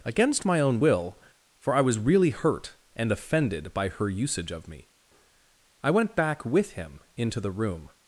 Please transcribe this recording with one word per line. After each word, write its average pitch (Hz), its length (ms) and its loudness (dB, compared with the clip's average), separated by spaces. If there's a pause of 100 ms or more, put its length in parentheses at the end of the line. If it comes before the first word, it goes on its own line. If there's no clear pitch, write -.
Against 240 420 0
my 180 140 4
own 131 220 2
will 92 380 2 (420)
for 135 160 -2
I 139 60 4
was 127 180 2
really 165 320 4
hurt - 460 -2 (180)
and 113 160 -2
offended 101 600 -2
by 98 160 -2
her 104 200 -4
usage 95 420 -4
of 82 180 -12
me 76 220 -18 (920)
I 139 80 0
went 214 240 0
back 156 300 -2
with 165 280 0
him 76 280 -12 (140)
into 117 240 -2
the 98 140 -4
room. 90 380 -4 (180)